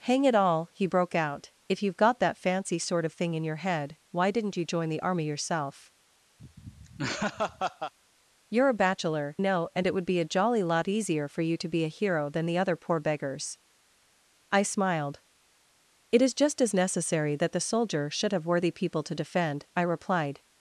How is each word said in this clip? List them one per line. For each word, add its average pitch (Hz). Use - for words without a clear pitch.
Hang 262
it 262
all," 175
he 196
broke 180
out, 160
"if 196
you've 196
got 226
that -
fancy 185
sort 170
of 160
thing 170
in 160
your 156
head, 156
why 180
didn't 214
you 175
join 165
the 156
army 175
yourself? 147
You're 254
a 214
bachelor, 156
know, 190
and 185
it 180
would 185
be 180
a 165
jolly 214
lot 165
easier 180
for -
you 165
to 180
be 165
a 156
hero 160
than 165
the 170
other 180
poor 165
beggars." 147
I 202
smiled. 170
"It 240
is 262
just 294
as 233
necessary 170
that 165
the -
soldier 180
should 202
have 165
worthy 175
people 160
to 160
defend," 151
I 180
replied. 170